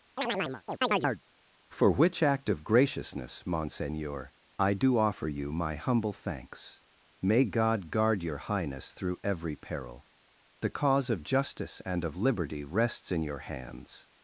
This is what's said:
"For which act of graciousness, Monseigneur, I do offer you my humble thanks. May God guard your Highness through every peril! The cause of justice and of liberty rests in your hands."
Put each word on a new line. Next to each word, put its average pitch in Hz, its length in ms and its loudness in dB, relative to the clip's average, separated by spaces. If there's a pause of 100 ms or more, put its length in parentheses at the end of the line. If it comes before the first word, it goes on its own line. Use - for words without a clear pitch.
(1700)
"For 107 220 6
which 160 320 4
act 139 240 2
of 78 160 -2
graciousness, 107 840 2
Monseigneur, 76 840 -4 (260)
I 98 160 4
do 123 240 4
offer 104 300 0
you 71 240 -2
my 80 240 -2
humble 107 360 0
thanks. - 720 -10 (400)
May 110 220 4
God 110 480 0
guard 110 320 2
your 78 140 -2
Highness 76 540 -4
through 90 300 -2
every 85 320 -2
peril! 64 500 -8 (580)
The 107 80 0
cause 135 400 0
of 87 140 -2
justice - 600 -2
and 90 180 0
of 78 120 -4
liberty 87 480 0
rests 101 480 -2
in 82 100 2
your 73 160 -4
hands." 64 720 -10 (160)